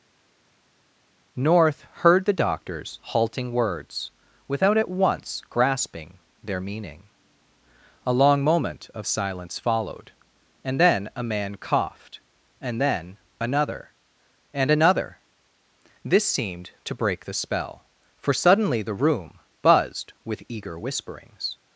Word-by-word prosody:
North 155 +2 +4
heard 180 +2 +5
the 205 - +3
doctor's - - -3
halting 115 +2 -2
words 110 -9 -2 0.4
without 190 +10 +3
at 220 - +2
once 185 +1 0
grasping 120 - 0 0.3
their 100 -4 -4
meaning. 95 -4 -9 1.0
A 125 - +2
long 140 +2 +6
moment 160 +2 0
of 105 -3 -9
silence 95 -5 -3
followed, 115 -2 -3 0.5
and 130 +1 -3
then 165 - +5
a 120 - -4
man 100 -3 -3
coughed, - - -3 0.4
and 120 -2 -4
then 95 -9 -1 0.2
another, 140 +5 -1 0.6
and 135 +1 +1
another; 160 +5 +4 0.9
this 205 +2 +4
seemed 90 - -2
to - - -5
break - - -2
the - - -8
spell, - - -3 0.4
for 140 - +1
suddenly 175 - +4
the 105 0 -4
room 135 - 0 0.2
buzzed - - +4
with - - -6
eager 100 -8 -8
whisperings. - - -6
125 Hz, 115 wpm, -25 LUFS, 100-155 Hz, 1.0 s, long